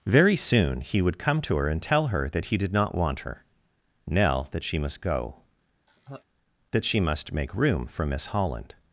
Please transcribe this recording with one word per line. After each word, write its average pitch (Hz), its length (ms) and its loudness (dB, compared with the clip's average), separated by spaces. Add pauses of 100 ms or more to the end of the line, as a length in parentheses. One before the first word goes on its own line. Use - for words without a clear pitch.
Very 170 300 6
soon 71 460 2
he 98 200 -2
would 90 180 0
come 151 220 0
to 87 160 0
her 71 100 2
and 78 140 0
tell 151 260 0
her 73 220 -2
that 82 160 -4
he 107 120 -2
did 95 160 -2
not 104 220 0
want 78 260 -2
her; - 240 -12 (640)
nell 73 440 0
that 85 120 -6
she - 140 -4
must 71 240 -4
go; 64 340 -4 (1400)
that 113 120 2
she - 160 0
must 78 320 0
make 73 220 -4
room 101 320 0
for 78 200 -4
Miss 69 220 -4
Holland. 76 460 -4 (180)